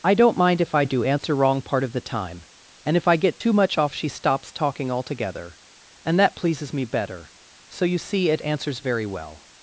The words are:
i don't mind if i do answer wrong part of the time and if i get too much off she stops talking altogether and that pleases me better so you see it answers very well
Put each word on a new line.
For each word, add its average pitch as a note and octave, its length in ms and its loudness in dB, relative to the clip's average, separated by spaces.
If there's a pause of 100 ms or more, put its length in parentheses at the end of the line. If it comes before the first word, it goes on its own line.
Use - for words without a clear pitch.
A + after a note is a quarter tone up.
i G3 120 4
don't A#3 220 6
mind F3+ 240 4
if E3 120 0
i D3 120 4
do C3 180 0
answer C#3+ 320 0
wrong C3+ 260 2
part C3 220 -2
of B2 100 -6
the B2+ 80 -4
time F2+ 440 -8 (380)
and D#3 140 0
if E3+ 100 2
i E3+ 100 4
get E3+ 220 0
too A#3 160 0
much G3+ 240 2
off D3 160 0
she - 140 -6
stops - 460 -2
talking C#3 380 -2
altogether G#2+ 680 -6 (460)
and E3 140 2
that - 180 2
pleases D#3+ 360 -4
me C3+ 120 -2
better G2 480 -6 (360)
so - 160 -2
you F3+ 140 0
see F#3 300 0
it D3+ 140 2
answers D3 360 -4
very A#2 260 -2
well D#2 440 -10 (140)